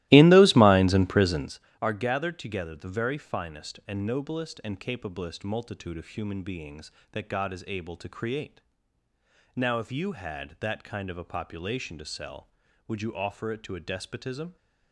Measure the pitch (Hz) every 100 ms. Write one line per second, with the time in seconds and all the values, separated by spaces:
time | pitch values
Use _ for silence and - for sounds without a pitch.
0 | _ 139 165 185 196 127 104 95 95 95
1 | 92 104 92 80 - - _ _ 110 104
2 | 120 135 170 170 117 98 82 78 92 95
3 | 120 143 - 107 85 76 - - - 101
4 | 104 131 143 160 160 - 110 98 - 123
5 | 104 90 87 - 101 113 117 98 87 82
6 | - - 104 98 92 87 73 76 - _
7 | _ 107 101 101 98 92 92 98 85 85
8 | - - 117 139 131 _ _ _ _ _
9 | _ _ _ _ _ - 123 117 107 131
10 | 196 131 87 73 73 - 107 107 - 104
11 | 95 87 85 87 82 85 92 127 - 78
12 | 78 - 71 67 _ _ _ _ - 110
13 | 110 - 101 - 110 110 - 92 80 185
14 | - 120 131 127 170 _ _ _ _